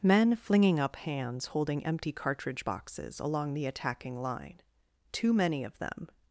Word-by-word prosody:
Men 215 +5 +8
flinging 205 -6 +5
up 135 -1 0
hands 130 -4 -4
holding 150 -2 -1
empty 160 -1 -2
cartridge 135 -3 -3
boxes 105 -6 -7
along 150 0 -2
the 145 -1 -3
attacking 125 -1 -4
line 130 +8 -6 0.6
too 230 0 +3
many 170 - +3
of - - -11
them. - - -7
150 Hz, 150 wpm, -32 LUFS, 130-180 Hz, 0.6 s, Men